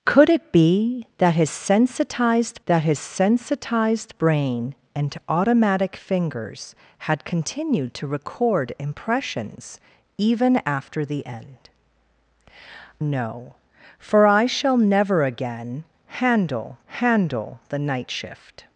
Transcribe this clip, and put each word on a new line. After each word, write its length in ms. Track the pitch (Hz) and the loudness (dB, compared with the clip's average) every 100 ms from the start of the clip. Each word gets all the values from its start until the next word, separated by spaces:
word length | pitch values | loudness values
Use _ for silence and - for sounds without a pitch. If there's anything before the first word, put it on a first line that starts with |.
Could 240 | - 254 302 | 4 6 6
it 220 | 339 _ | 4 _
be 540 | 170 160 190 226 254 - _ | 4 6 4 0 -4 -12 _
that 160 | 180 | 2
his 140 | 165 156 | 2 0
sensitized 1160 | - - 202 247 - 294 - 233 233 233 - - | -2 0 2 2 0 -4 0 0 2 -2 -8 0
that 160 | 170 | 2
his 140 | 156 147 | 2 -2
sensitized 1200 | - - 190 240 - 285 - 233 220 220 - - | -4 0 2 2 0 -6 -2 -2 0 -2 -6 -2
brain 560 | 160 151 139 120 120 - _ | 2 2 0 -2 -6 -10 _
and 220 | 143 143 - - | -4 -4 -6 -4
automatic 680 | 160 208 240 214 190 190 - | 0 2 4 2 0 -2 -6
fingers 760 | - 185 165 123 107 - - _ _ _ | -4 -2 -2 -4 -10 -12 -18 _ _ _
had 260 | - 156 | -4 -4
continued 720 | - 170 151 - 320 214 127 | -2 -4 -2 -6 -2 0 -2
to 120 | - 143 | -6 -6
record 680 | 143 - - 240 190 127 - | -6 -8 -2 0 0 -2 -6
impressions 1000 | 143 - - 247 - - 107 - - - _ _ _ - | -8 -8 -4 -4 -4 -8 -8 -12 -20 -20 _ _ _ -2
even 420 | 214 226 254 254 - | 0 2 2 2 0
after 380 | 139 - 156 | -6 -6 -6
the 200 | 139 147 | -4 -6
end? 460 | - 117 120 131 - _ _ _ _ _ _ _ _ - - - - _ | -8 -14 -14 -20 -20 _ _ _ _ _ _ _ _ -20 -20 -20 -20 _
know, 540 | 151 139 113 120 131 _ _ _ - _ | -4 -2 -4 -8 -16 _ _ _ -20 _
for 280 | - 214 208 | 2 4 6
I 180 | 208 247 | 6 2
shall 320 | - 277 254 | 0 0 4
never 460 | 208 196 202 185 | 4 4 2 2
again 640 | 135 117 127 117 117 131 165 _ _ | 0 -2 -8 -8 -10 -10 -12 _ _
handle 720 | - 254 233 170 120 113 127 _ | -4 0 2 0 -2 -6 -16 _
handle 760 | - 240 220 170 127 107 120 _ | -4 0 2 0 -2 -6 -12 _
the 100 | 143 | -4
night 320 | 147 131 117 | -2 -4 -6
shift. 540 | - 90 85 - - - | -10 -12 -16 -20 -20 -20